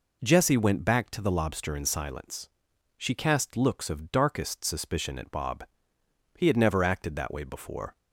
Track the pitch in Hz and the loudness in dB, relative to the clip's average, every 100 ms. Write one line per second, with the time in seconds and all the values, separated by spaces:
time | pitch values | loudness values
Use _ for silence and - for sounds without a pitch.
0 | _ _ 110 170 170 127 104 98 92 120 | _ _ 4 4 6 4 4 4 2 0
1 | 110 - 101 90 78 - - 73 71 - | -2 -4 0 0 -2 -4 -6 -4 -4 -4
2 | 73 64 - - - _ _ _ _ _ | -6 -10 -12 -14 -14 _ _ _ _ _
3 | - - 160 147 - - 135 - - 76 | -6 -2 2 0 0 0 0 0 -6 -8
4 | 80 131 147 - 78 - - 80 - 82 | 0 2 2 0 -8 -6 -6 -6 -4 -4
5 | - 65 - 78 65 62 - _ _ _ | -4 -8 -8 -6 -6 -8 -12 _ _ _
6 | _ _ _ _ 170 117 110 98 90 92 | _ _ _ _ 2 4 4 4 2 0
7 | 82 73 62 73 69 69 - 64 - _ | -4 -6 -6 -8 -10 -12 -10 -10 -10 _
8 | _ | _